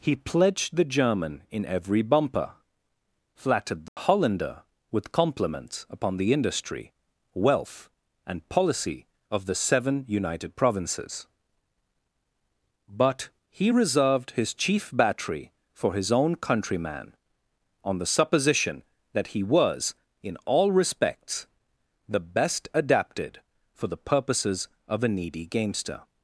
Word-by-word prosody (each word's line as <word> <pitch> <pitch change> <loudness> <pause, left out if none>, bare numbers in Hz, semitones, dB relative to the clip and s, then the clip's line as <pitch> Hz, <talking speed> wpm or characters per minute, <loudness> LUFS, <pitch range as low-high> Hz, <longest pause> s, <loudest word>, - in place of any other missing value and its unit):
He 150 - +2
pledged 180 +5 +2
the 175 +1 +4
German 110 - 0
in 105 -2 -3
every 95 +3 0
bumper; 145 +5 +1 0.8
flattered 80 -1 -1
the - - -9
Hollander 175 - +2 0.3
with - - -3
compliments 85 - -1
upon 95 -1 -3
the 95 +7 +3
industry, 145 0 -2 0.4
wealth, - - +1 0.4
and - - -9
policy 65 - 0 0.2
of 105 -3 -3
the 95 - -2
Seven 135 +5 +2
United 95 -6 -4
Provinces; 100 - -1 1.6
but 130 +6 +1 0.2
he 200 +4 0
reserved 140 - +3
his 115 - 0
chief 205 +2 0
battery - - 0 0.2
for - - -1
his 100 +3 0
own 155 +7 +4
countryman, 85 - -3 0.7
on 95 -2 -2
the 90 +1 -1
supposition 150 0 +3 0.3
that - - -2
he 100 - 0
was, - - +3 0.3
in - - -8
all 195 +2 +4
respects, 185 -2 +1 0.6
the - - -1
best 85 +1 -1
adapted - - +1 0.3
for - - -5
the - - -9
purposes 125 -9 0 0.2
of 110 +3 -2
a 120 - +3
needy 85 -4 -5
gamester. 105 +2 -3
115 Hz, 120 wpm, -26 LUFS, 95-145 Hz, 1.6 s, the